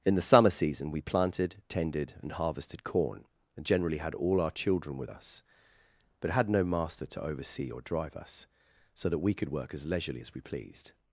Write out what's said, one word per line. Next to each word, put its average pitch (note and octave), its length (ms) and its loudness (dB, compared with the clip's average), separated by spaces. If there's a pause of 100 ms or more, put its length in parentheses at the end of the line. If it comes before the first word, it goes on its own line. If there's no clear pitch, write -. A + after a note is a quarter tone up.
In G2 120 6
the F2+ 60 4
summer A2+ 280 10
season, D2+ 400 0
we D2+ 120 -4
planted, F#2 680 0
tended D#2 540 -2
and D#2 100 -8
harvested D#2 520 -6
corn, A#1 420 -2 (320)
and D#2+ 80 -12
generally F2 320 2
had D#2 160 -6
all F#2 260 2
our D#2+ 100 2
children D2+ 460 -2
with C2 160 -8
us; - 340 -10 (800)
but E2+ 80 -2
had G#2 220 2
no G2+ 120 6
master E2+ 440 -2
to - 160 -10
oversee C#2 480 -4
or B1 100 -10
drive D#2+ 340 -6
us, - 320 -8 (460)
so - 160 -2
that E2 80 2
we F#2+ 160 2
could D#2+ 160 -2
work C#2 240 -6
as D2 140 -8
leisurely D2+ 360 -4
as - 140 -14
we C2+ 60 -10
pleased. - 540 -10 (180)